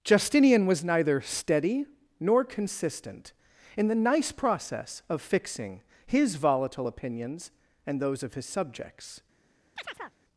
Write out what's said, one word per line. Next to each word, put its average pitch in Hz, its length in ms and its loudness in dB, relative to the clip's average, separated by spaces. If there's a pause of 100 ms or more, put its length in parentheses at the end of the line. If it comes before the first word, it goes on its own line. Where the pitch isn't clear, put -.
Justinian 233 600 6
was 180 180 2
neither 160 380 2
steady 180 640 0 (340)
nor 226 240 2
consistent - 880 -8 (440)
in 208 100 2
the 220 80 0
nice 247 360 2
process - 800 -4
of 156 120 -2
fixing 107 600 -4 (240)
his 254 300 2
volatile 135 520 0
opinions 120 680 -8 (340)
and 143 160 -2
those 139 200 -2
of 131 120 -8
his - 120 -8
subjects. - 760 -10 (1160)